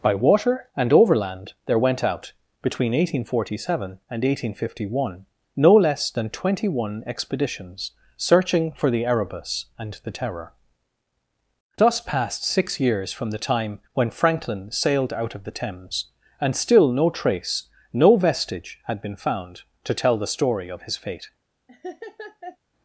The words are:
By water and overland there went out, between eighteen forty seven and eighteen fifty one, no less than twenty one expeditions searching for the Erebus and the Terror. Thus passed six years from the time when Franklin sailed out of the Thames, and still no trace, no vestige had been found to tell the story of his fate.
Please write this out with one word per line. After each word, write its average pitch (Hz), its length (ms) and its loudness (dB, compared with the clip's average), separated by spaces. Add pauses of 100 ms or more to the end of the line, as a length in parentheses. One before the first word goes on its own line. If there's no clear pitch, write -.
By 107 140 2
water 202 500 2 (100)
and 123 160 0
overland 107 600 4 (140)
there 117 120 2
went 127 240 2
out, 92 300 -4 (300)
between 120 300 0
eighteen 139 300 0
forty 113 380 -2
seven 101 380 -4 (100)
and 117 160 -4
eighteen 131 300 -2
fifty 110 380 -6
one, 98 320 -4 (300)
no 160 200 8
less 160 340 2
than 110 220 -4
twenty 202 360 -2
one 113 380 -4
expeditions 120 880 -6 (260)
searching 170 580 2
for 143 140 0
the 117 160 0
Erebus 104 600 -2 (100)
and 107 260 -8
the 117 80 -6
Terror. 90 420 -8 (1200)
Thus 226 240 4
passed - 420 -4
six - 360 -2
years 110 320 0
from 113 200 -6
the 107 80 -6
time 110 400 -2 (140)
when 117 180 0
Franklin 160 600 -2
sailed 139 420 0
out 113 220 -6
of 98 80 -12
the - 80 -10
Thames, - 580 -8 (300)
and 135 160 0
still 185 360 6
no 147 180 2
trace, - 580 -2 (260)
no 165 240 8
vestige 156 680 -2
had 107 160 -6
been 101 140 -8
found 92 460 -6 (220)
to - 100 -4
tell 120 240 2
the 104 100 -4
story 104 420 -2
of 90 140 -10
his - 140 -8
fate. - 340 -12 (1500)